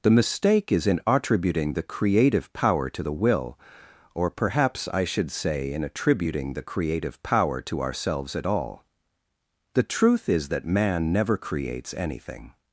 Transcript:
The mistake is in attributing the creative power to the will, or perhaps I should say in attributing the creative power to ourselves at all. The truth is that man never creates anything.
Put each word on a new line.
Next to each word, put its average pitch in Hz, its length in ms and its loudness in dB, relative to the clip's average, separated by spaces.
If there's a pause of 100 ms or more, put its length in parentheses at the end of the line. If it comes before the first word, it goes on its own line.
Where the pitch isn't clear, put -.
The 107 60 6
mistake 196 600 4
is 92 160 2
in 92 180 2
attributing 90 680 0
the 80 100 -4
creative 104 680 2
power 80 360 0
to - 140 -8
the 76 100 -2
will, 76 480 0 (560)
or 85 160 0
perhaps 117 560 -2
I 92 180 0
should 85 260 -2
say 69 420 -4
in 78 100 -2
attributing 80 720 -2
the 73 100 -8
creative 80 600 -4
power 78 400 0
to 76 180 -4
ourselves 69 540 -4
at 78 100 -6
all. 76 400 -4 (920)
The 127 80 4
truth - 460 2
is 80 200 0
that 71 160 -4
man 90 480 2
never 104 240 2
creates 64 560 -6
anything. 60 600 -8 (200)